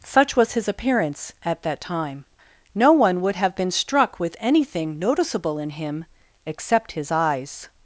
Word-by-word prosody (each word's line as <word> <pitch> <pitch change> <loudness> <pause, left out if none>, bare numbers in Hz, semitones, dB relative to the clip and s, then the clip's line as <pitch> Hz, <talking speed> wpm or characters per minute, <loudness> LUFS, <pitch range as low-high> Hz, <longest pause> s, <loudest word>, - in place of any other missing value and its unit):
Such 275 +1 +4
was 235 -2 +4
his 230 -3 -2
appearance 205 - -1
at 165 -1 -3
that 155 -4 -4
time. 150 -5 -6 0.5
No 245 +9 +7
one 210 - +5
would 195 +2 0
have 190 0 0
been 185 -1 -2
struck 265 +4 +2
with 170 -1 -4
anything 220 - 0
noticeable 220 - -1
in 150 0 -6
him 155 +1 -7 0.4
except 225 +9 -1
his 155 -2 -7
eyes. 150 -4 -2
180 Hz, 160 wpm, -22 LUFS, 155-230 Hz, 0.5 s, No